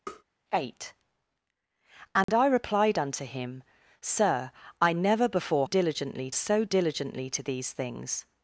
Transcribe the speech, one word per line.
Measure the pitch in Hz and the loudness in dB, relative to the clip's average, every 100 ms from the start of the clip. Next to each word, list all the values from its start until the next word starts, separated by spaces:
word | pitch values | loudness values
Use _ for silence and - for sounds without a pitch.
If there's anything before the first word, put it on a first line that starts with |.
| - - _ _ _ | -16 -16 _ _ _
Eight | 190 131 _ - _ _ _ _ _ _ _ _ _ _ - - | -2 -2 _ -18 _ _ _ _ _ _ _ _ _ _ -20 -2
And | 190 196 | 0 2
I | 226 | 4
replied | 269 247 - 202 214 202 | 4 2 2 2 4 2
unto | 139 - | -2 -6
him, | 127 131 123 127 - _ _ _ | -8 -8 -8 -12 -18 _ _ _
Sir, | - - 202 131 131 - - _ | -6 2 2 2 -4 -14 -20 _
I | 170 | 2
never | 170 196 220 240 | 4 2 4 2
before | 185 - 151 | 0 2 0
diligently | 131 190 175 147 139 - 131 - | 2 2 2 -2 -6 -6 -6 -6
so | - 214 | 0 0
diligently | 220 190 170 - 135 131 131 | 2 2 2 -2 -6 -6 -6
to | - | -6
these | - 127 127 | -4 -6 -6
things. | - 123 120 127 - - _ | -6 -8 -8 -6 -8 -8 _